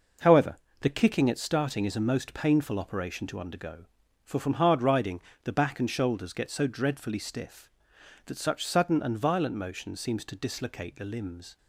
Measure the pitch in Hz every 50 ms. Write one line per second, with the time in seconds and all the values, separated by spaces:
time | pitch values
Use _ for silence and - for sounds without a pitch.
0 | _ _ _ _ - 175 165 147 - - - - _ _ _ _ - 139 - -
1 | - 220 - - 139 123 - - - - - 151 151 135 - 107 101 101 - 117
2 | 107 117 131 131 - - - - - 156 151 151 139 - 110 98 92 - - 98
3 | 90 90 - - - 92 - 98 90 90 87 85 - 82 80 82 87 _ _ _
4 | _ _ _ _ _ - - 135 - 143 135 135 170 175 165 131 117 135 135 131
5 | 110 98 90 90 _ - - _ _ 127 104 - 143 135 - - 127 113 - -
6 | 131 127 117 98 98 87 - - 113 - - - 147 131 110 113 123 143 143 -
7 | - - 110 101 - - - - - - - - - _ _ _ _ _ _ _
8 | - - - - _ - 120 - - 156 151 - - - - 175 175 175 165 151
9 | - 127 113 107 113 151 175 185 156 127 123 107 95 90 92 - - 98 98 -
10 | - 127 117 101 - - - 92 - 123 - - 127 117 - - 87 87 - -
11 | 101 101 110 120 104 90 87 87 87 - - _ _